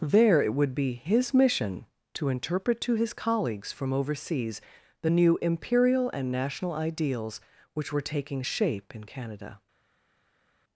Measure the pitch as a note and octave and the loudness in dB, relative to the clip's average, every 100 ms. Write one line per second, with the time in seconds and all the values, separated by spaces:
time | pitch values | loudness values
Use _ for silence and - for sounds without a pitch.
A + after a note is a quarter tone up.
0 | D3 G3+ A#3 E3 G#2+ C3+ C#3+ C3 C#3 A#2+ | 4 6 6 6 4 2 0 0 -2 -4
1 | D#3+ A3+ B3+ B3+ C4 - G#2 F#2+ - _ | 0 0 4 4 4 2 -2 -4 -10 _
2 | _ - C#3 B2+ - F3+ A#3+ A#3 - A3+ | _ -4 -2 -2 -2 -2 0 -2 0 0
3 | A3 - A3+ A3+ C#3 G#2 - - C3+ C3+ | -2 -4 -2 0 -2 -4 -10 -6 -2 0
4 | C#3 D3 - D3 A2+ G#2+ - - _ _ | -2 -4 -4 -2 -2 -6 -14 -20 _ _
5 | E3 E3+ E3+ E3 E3+ E3+ - A#3+ B3 C4 | 0 4 4 4 0 -2 0 2 4 2
6 | B3 - C3 B2+ C3+ - F3+ D#3 D#3+ D#3+ | 0 -2 -2 -2 -2 -4 -6 -2 -4 -2
7 | D3+ B2 A2 - _ _ _ - D3 D3 | -2 -2 -6 -10 _ _ _ -8 -2 -4
8 | C#3 D3 C3+ C#3 B2+ - G3 G2+ _ A2 | -2 -6 -4 -6 -4 -2 0 0 _ -14
9 | G#2+ - A#2 G#2 G2 - _ _ _ _ | -12 -10 -10 -10 -12 -14 _ _ _ _
10 | _ _ _ _ _ _ _ | _ _ _ _ _ _ _